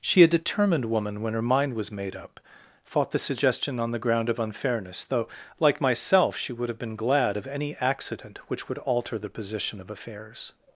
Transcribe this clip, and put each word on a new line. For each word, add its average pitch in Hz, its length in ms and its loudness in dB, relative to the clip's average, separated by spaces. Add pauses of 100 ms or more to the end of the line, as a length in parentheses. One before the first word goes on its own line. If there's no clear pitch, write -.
She - 200 8
a 165 40 12
determined 170 580 2
woman 104 360 0
when 110 140 -2
her 113 80 0
mind 131 320 2
was 107 160 -4
made 98 240 -6
up 92 240 -14 (440)
fought - 280 -2
the 147 80 0
suggestion 131 600 0
on 117 120 -2
the 117 100 -4
ground 117 280 2
of 117 100 0
unfairness, 110 680 -2
though, 120 220 0 (320)
like 151 200 4
myself, 135 560 2
she - 160 -6
would 117 180 -2
have 113 100 -6
been 110 180 -6
glad 117 400 2
of 101 100 -6
any 143 300 -6
accident 127 720 -4
which - 200 -6
would - 120 -6
alter 120 400 -2
the 101 100 -6
position 104 500 -6
of 95 120 -14
affairs. 110 600 -12 (220)